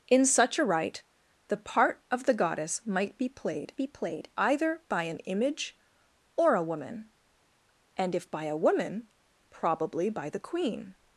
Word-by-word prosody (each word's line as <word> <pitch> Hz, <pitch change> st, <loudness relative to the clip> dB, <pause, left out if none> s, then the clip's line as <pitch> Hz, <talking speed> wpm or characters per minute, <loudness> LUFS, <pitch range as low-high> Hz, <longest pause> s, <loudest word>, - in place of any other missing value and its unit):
In 255 Hz, +1 st, +7 dB
such 250 Hz, -3 st, +6 dB
a 320 Hz, -, +5 dB
rite 165 Hz, -, 0 dB, 0.4 s
the -, -, -1 dB
part -, -, +2 dB
of 250 Hz, 0 st, -1 dB
the 270 Hz, 0 st, +5 dB
goddess 170 Hz, -2 st, -1 dB
might 200 Hz, -2 st, -1 dB
be 260 Hz, -2 st, -1 dB
played 270 Hz, -, -6 dB
be 275 Hz, -2 st, -2 dB
played -, -, -7 dB
either 320 Hz, +3 st, +2 dB
by 170 Hz, -, 0 dB
an 165 Hz, -2 st, -5 dB
image 265 Hz, +10 st, -2 dB, 0.6 s
or 320 Hz, -3 st, +6 dB
a 180 Hz, -, +2 dB
woman, 215 Hz, +8 st, -7 dB, 0.9 s
and 185 Hz, -1 st, -1 dB
if 180 Hz, 0 st, -3 dB
by 155 Hz, -, -6 dB
a 150 Hz, 0 st, -3 dB
woman, 225 Hz, -, +1 dB, 0.4 s
probably 165 Hz, +1 st, -1 dB
by 165 Hz, -9 st, -5 dB
the 200 Hz, -, -6 dB
Queen. 245 Hz, -, -4 dB
220 Hz, 160 wpm, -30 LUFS, 170-270 Hz, 0.9 s, In